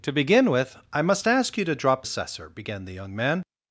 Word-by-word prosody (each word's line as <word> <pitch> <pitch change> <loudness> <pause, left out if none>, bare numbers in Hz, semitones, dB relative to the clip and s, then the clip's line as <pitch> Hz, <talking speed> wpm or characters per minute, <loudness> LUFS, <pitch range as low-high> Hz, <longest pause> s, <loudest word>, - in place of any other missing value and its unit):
"To 145 - -3
begin 200 - +4
with, 130 +1 -1
I 150 - 0
must 195 +5 +1
ask 245 +1 +2
you 205 - 0
to 160 -3 -1
drop 130 -1 0
'assessor,'" - - -7
began 105 -3 -11
the 95 - -14
young 95 +1 -13
man. 145 - -1
145 Hz, 225 wpm, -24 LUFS, -, -, begin